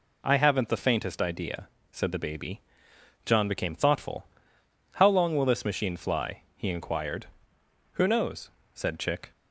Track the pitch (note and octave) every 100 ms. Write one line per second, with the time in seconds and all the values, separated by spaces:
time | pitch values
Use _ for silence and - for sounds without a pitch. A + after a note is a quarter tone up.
0 | _ _ B2+ C#3 D3 C3+ A#2 A2 C3 A2+
1 | F#2+ - F2 E2+ E2 - - _ _ -
2 | F#2+ E2+ D#2+ D#2 D#2+ G#2 _ _ _ -
3 | - _ - A2+ G2+ G2+ F2+ D#2+ D3 D3
4 | - - - _ _ _ _ _ _ -
5 | G3+ F#3+ E3+ D3+ C3 A#2+ G#2+ - G2 F2
6 | - D#2+ A#1 - _ _ G2 F2 - D#2
7 | D2+ E2+ - - _ _ _ _ _ -
8 | F#3+ A#3 B2 E2+ - _ _ - F2 D#2+
9 | - E2+ - _ _